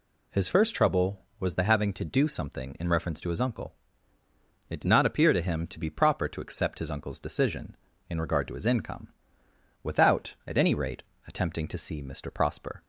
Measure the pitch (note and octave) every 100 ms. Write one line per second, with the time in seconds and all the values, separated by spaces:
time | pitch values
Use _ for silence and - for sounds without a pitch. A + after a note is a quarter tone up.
0 | _ _ _ - F#2 F#3 A3 - G2+ F2+
1 | F#2 G2 _ _ F#2 F2 F#2+ A2 G#2 -
2 | E2 C3 D3 - C#2+ - C2 - F2 E2+
3 | - D#2 F2 F2 B2+ - - _ _ _
4 | _ _ _ _ _ _ _ D#2+ F2+ A#2
5 | C#3 - E3 G2+ F2 D#2+ E2 - D#2+ -
6 | D3+ D3 D#2 - - - F2 - D2+ D2+
7 | - C2 D2 - B2+ C#2+ - - _ _
8 | _ E2 D#2+ D#2 C#2 B1+ G2 B2 - -
9 | - _ _ _ _ _ _ _ D#2+ D2+
10 | D#3 - - - - F#2 E3+ F2 C2+ B1+
11 | - _ - - F2 E2 D#2 F2 - D2+
12 | C2+ C#2 - - D2+ - - -